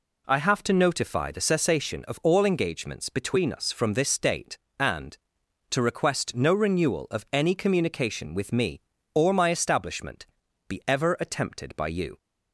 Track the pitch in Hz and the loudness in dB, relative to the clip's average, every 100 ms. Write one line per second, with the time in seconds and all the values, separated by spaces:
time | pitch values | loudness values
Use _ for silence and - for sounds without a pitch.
0 | _ _ - 139 160 208 - 185 180 - | _ _ -2 0 2 0 2 4 4 2
1 | 117 85 71 - - 160 - 160 - 76 | -2 -2 -4 -4 0 2 2 0 -2 -8
2 | - 120 165 185 202 170 90 82 73 65 | -10 -2 4 4 4 2 -2 -4 -10 -8
3 | - - - 131 156 - - - 110 104 | -6 -6 0 0 0 -2 -8 -2 0 0
4 | 139 - 143 78 - - _ - 135 82 | -2 0 -2 -2 -8 -20 _ -2 -2 -2
5 | 67 - _ _ _ _ _ - 120 - | -10 -16 _ _ _ _ _ 0 0 2
6 | 151 135 - 117 143 202 214 185 156 82 | 0 0 -6 0 2 4 2 2 2 0
7 | 64 110 - 143 160 196 202 185 165 - | -6 -8 -2 0 0 0 2 2 0 -2
8 | 120 - 76 90 104 117 107 69 _ _ | -4 -4 -6 -6 -2 0 0 -4 _ _
9 | _ 156 170 196 170 170 - 139 90 - | _ 2 4 4 2 2 0 0 0 -8
10 | 73 - - _ _ _ _ 98 - 135 | -10 -14 -20 _ _ _ _ -6 -2 0
11 | 165 175 170 - 110 - 69 - 78 85 | 0 -2 -4 -4 -6 -6 -12 -6 -4 -4
12 | 78 - _ _ _ | -6 -8 _ _ _